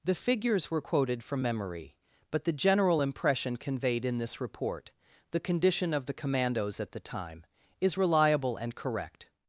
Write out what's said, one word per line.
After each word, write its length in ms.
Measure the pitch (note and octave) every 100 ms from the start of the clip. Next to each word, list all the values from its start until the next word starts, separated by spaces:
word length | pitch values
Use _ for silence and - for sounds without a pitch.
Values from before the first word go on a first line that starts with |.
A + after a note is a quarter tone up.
The 120 | F3
figures 560 | F3+ - B3 A#3 G3+ -
were 100 | D#3+
quoted 440 | - D#3 B2+ B2
from 200 | - C3+
memory, 560 | B2+ A2+ G2 E2+ D2+ _ _ _ _
but 140 | D3+
the 80 | -
general 500 | D3 F#3+ G3 F#3+ D#3+
impression 540 | C#3 - D#3+ C3 B2+
conveyed 480 | A#2+ - C3 B2+ A#2+
in 140 | B2 A#2+
this 240 | A#2 -
report, 500 | A#2+ - A#2+ E2+ - _ _ _ _
the 80 | E3+
condition 540 | - F3 F#3 - F3
of 120 | D3+
the 80 | B2+
commandos 680 | C3+ C#3 C3+ B2 A#2 G#2 G2+
at 100 | G#2
the 80 | A2
time, 460 | - G#2+ F2 D#2+ - _ _ _
is 180 | F#3 F#3
reliable 600 | F#3 D#3 D3+ D3 C3 A2+
and 180 | A#2
correct. 540 | - C3+ A2 D#2 _ - _